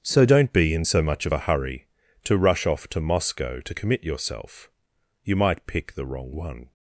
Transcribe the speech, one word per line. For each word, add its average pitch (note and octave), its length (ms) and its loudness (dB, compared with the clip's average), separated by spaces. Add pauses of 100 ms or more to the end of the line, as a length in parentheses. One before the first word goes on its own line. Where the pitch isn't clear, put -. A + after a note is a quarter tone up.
So C3+ 220 6
don't C#3 260 6
be D#2+ 220 4
in E2 140 -2
so F2 160 2
much D2+ 240 -2
of D2+ 80 0
a D2 80 0
hurry C2 480 -2 (380)
to G#2+ 120 2
rush F#2 300 4
off D2+ 220 -2
to E2 120 -4
Moscow C#2+ 600 -4
to - 140 -10
commit A2 300 -4
yourself. - 680 -10 (540)
You G2 140 -2
might F#2+ 300 0
pick - 260 -8
the C#2+ 120 -8
wrong C2 300 -10
one." C#2 320 -10 (220)